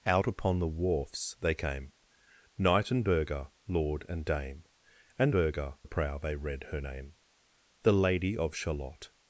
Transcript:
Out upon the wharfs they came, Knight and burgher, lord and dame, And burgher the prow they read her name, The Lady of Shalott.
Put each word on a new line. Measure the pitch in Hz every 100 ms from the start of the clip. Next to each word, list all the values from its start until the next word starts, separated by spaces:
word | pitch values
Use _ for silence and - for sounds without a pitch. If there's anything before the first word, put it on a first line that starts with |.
Out | - 92 98
upon | 98 - 90
the | 82
wharfs | 80 90 78 67 - - -
they | 82
came, | 80 78 67 69 _ _ _ _ - _ -
Knight | 92 92 -
and | 131
burgher, | 101 85 76 71 67 _ -
lord | 87 76 76 -
and | 85
dame, | 78 76 67 69 - _ _ - _ -
And | 139
burgher | 101 80 78 69 -
the | -
prow | - 73 71
they | 78 73
read | 73 69 -
her | 76
name, | 69 65 69 - _ _ _ _ _ _
The | 117
Lady | 101 95 90 92 110
of | 80
Shalott. | - - 73 67 73 - _